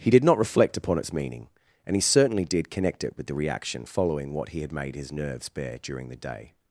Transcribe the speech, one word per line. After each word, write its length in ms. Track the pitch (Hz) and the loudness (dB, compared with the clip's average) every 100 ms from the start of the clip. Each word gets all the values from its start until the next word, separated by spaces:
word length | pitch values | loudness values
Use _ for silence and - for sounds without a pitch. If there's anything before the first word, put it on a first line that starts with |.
He 80 | 117 | 8
did 160 | 123 | 8
not 140 | 151 135 | 8 4
reflect 400 | 110 - 113 - | 4 4 4 2
upon 200 | - 82 | 0 -2
its 140 | - | 0
meaning, 380 | 80 67 60 58 _ _ _ | -4 -4 -8 -16 _ _ _
and 80 | - | -2
he 80 | 98 | 0
certainly 440 | - 143 135 107 | 4 4 4 2
did 260 | 85 87 80 | 0 0 -2
connect 320 | - 92 - | -2 -2 -2
it 140 | - - | -8 -8
with 100 | 64 | -8
the 60 | |
reaction 520 | 71 76 64 - 65 | -4 -4 -4 -8 -10
following 480 | 57 - 90 73 69 | -6 -2 0 -2 -4
what 180 | 73 60 | -8 -6
he 120 | 82 | -8
had 100 | 73 | -6
made 240 | 73 69 | -6 -8
his 160 | 67 67 | -10 -10
nerves 380 | 76 73 64 - | -8 -6 -8 -10
bear 300 | - 65 60 | -10 -10 -10
during 280 | - 67 64 | -10 -10 -12
the 60 | |
day. 380 | 62 67 53 57 _ _ | -12 -12 -12 -16 _ _